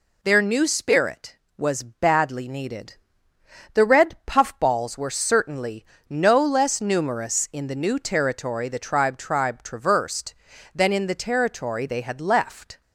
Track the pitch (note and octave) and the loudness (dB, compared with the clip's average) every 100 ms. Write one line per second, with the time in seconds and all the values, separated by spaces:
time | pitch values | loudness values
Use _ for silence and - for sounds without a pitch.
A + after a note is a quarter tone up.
0 | _ _ G3 G#3 G3+ A#3+ C4 - - D4 | _ _ 2 4 4 2 0 -2 2 2
1 | G2+ - - _ _ - D3 B2+ A#2+ _ | 2 -6 -20 _ _ -4 -2 -2 -10 _
2 | E3+ D#3 D3+ B2+ B2+ C3+ C3 A2 - - | 2 4 2 -4 -8 -8 -8 -10 -14 -20
3 | _ _ _ _ _ - - - G#3+ C4+ | _ _ _ _ _ -20 -2 2 6 6
4 | E4+ - - C4+ C4+ - C3+ A#2 A#2+ - | 4 0 0 2 2 2 0 0 -4 -6
5 | C#3 - - A3+ - C#3+ A#2+ A2 _ _ | -8 -4 2 0 0 -6 -8 -10 _ _
6 | _ D3 F#3+ A#3+ D4+ C4+ C#4 - G#3 F#3+ | _ 2 4 6 4 2 0 -2 0 0
7 | D3 A#2 A2+ - - D3 C#3 C3+ E3+ C4+ | 0 -4 -4 -6 -6 -8 -8 -4 -2 -4
8 | - F3 C#3 B2 B2+ A#2 B2 B2+ - D3 | -2 0 0 -2 -6 -6 -6 -8 -2 0
9 | C3+ C3 - D3 C3 A#2+ - A#2 D3+ G3 | 0 -2 -4 -2 -2 -4 -14 -6 0 0
10 | F#2 - - _ _ - - D#3+ F#3+ G3 | 0 -10 -12 _ _ -20 -16 -2 0 0
11 | F#3+ F3+ - B3 A#3+ - B2 A2+ C3+ A#2+ | -2 -6 -4 -2 -2 -4 -6 -6 -4 -6
12 | B2 B2+ E3 A3+ - - - - _ | -8 -8 0 0 -2 -12 -20 -20 _